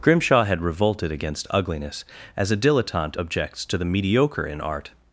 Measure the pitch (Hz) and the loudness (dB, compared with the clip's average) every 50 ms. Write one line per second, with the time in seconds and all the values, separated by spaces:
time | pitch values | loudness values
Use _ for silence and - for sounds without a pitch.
0 | - 156 165 170 - - 139 120 110 98 95 82 85 85 80 87 104 107 104 104 | 6 4 4 4 4 4 4 4 4 2 0 0 0 -4 0 2 2 2 2 0
1 | 90 80 78 73 80 76 76 - - - - 101 92 90 82 76 73 73 - - | -4 -4 -4 -4 -4 -6 -6 -8 -6 0 0 0 0 0 -6 -6 -6 -10 -10 -14
2 | - - - - - - - - 101 95 110 101 113 143 151 131 - - - 87 | -16 -18 -20 -20 -20 -10 -4 -4 0 0 0 2 2 2 2 2 0 0 -2 -4
3 | 78 78 - - 90 78 - 90 78 76 - - - - - 87 87 87 90 101 | -4 0 0 0 0 0 -2 -4 -4 -4 -8 -12 -6 -4 -2 -2 0 0 0 0
4 | 98 95 104 123 147 147 143 - 76 76 73 76 - 78 76 73 - - _ _ | 2 2 4 4 4 2 0 -4 -6 -4 -6 -6 -6 -6 -6 -6 -8 -14 _ _
5 | _ _ | _ _